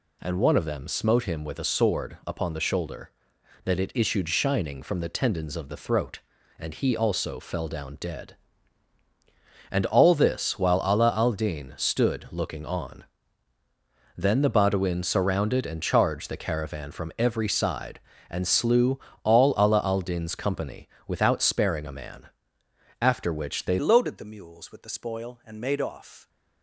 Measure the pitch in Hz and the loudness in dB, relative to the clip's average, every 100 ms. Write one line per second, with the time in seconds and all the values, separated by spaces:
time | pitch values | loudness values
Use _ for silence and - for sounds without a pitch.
0 | _ _ 90 90 127 135 78 71 71 - | _ _ -4 2 4 4 0 -6 -8 -2
1 | 110 123 - 78 76 69 85 - 113 82 | 2 2 0 -4 -4 -6 -4 2 2 2
2 | 64 76 - - 87 80 - 95 76 62 | -4 -8 -10 -4 -4 -2 -2 -2 -4 -8
3 | - _ _ _ _ - - 90 95 - | -14 _ _ _ _ -8 -2 0 0 0
4 | 110 101 85 - 139 135 78 67 - 92 | 0 0 0 0 0 0 -2 -6 -4 -4
5 | 85 - 131 85 78 80 69 71 - 113 | -2 -2 0 0 -4 -6 -8 -10 0 0
6 | 78 - _ _ _ - 82 - 135 120 | 0 -12 _ _ _ -10 -10 -2 -2 2
7 | 113 95 - 65 - 85 80 76 69 73 | 0 0 -4 -8 -6 -4 -4 -4 -8 -8
8 | 87 71 - - _ _ _ _ _ _ | -8 -8 -12 -20 _ _ _ _ _ _
9 | _ _ _ _ _ - - 101 98 117 | _ _ _ _ _ -20 -4 -2 4 6
10 | 165 151 113 64 - - 92 90 95 107 | 6 8 4 2 -6 0 2 4 4 4
11 | 117 98 123 98 110 78 65 - - - | 4 4 0 2 -2 -2 -8 -6 -4 2
12 | 113 69 - 85 82 78 67 90 67 - | 2 0 -6 -6 -4 -6 -4 -4 -4 -12
13 | - _ _ _ _ _ _ _ _ _ | -20 _ _ _ _ _ _ _ _ _
14 | _ - 95 120 147 107 101 98 95 90 | _ -2 2 4 4 4 4 4 0 0
15 | 85 101 92 95 104 127 76 82 - 127 | 0 0 2 2 0 -2 -4 -6 2 4
16 | 90 76 - 78 - 80 78 76 71 - | 4 0 -8 -6 -4 -2 -4 -6 -8 -8
17 | 82 - 120 113 110 - 98 65 55 - | -8 0 0 0 -2 0 0 -2 -8 -12
18 | _ - - 90 92 - 117 120 123 131 | _ -20 -8 -4 0 0 4 4 4 0
19 | - - 107 117 135 - 104 107 98 95 | -8 -4 4 6 6 4 4 4 2 0
20 | 90 87 82 - 101 98 73 50 - _ | 0 -4 -4 -4 -4 -2 -6 -10 -18 _
21 | - 87 110 127 - - 101 80 73 69 | -8 2 2 2 0 2 0 0 -6 -10
22 | 53 50 - _ _ _ _ _ _ _ | -12 -16 -20 _ _ _ _ _ _ _
23 | 123 123 90 78 73 - - 92 151 233 | 2 2 -2 -2 -4 -4 0 0 4 4
24 | 180 101 107 107 85 85 - 107 - - | 4 -8 -12 -12 -14 -16 -18 -16 -14 -8
25 | 117 113 117 123 117 107 123 143 123 71 | -6 -6 -8 -14 -14 -6 -2 0 -2 -6
26 | - - _ _ _ _ | -20 -20 _ _ _ _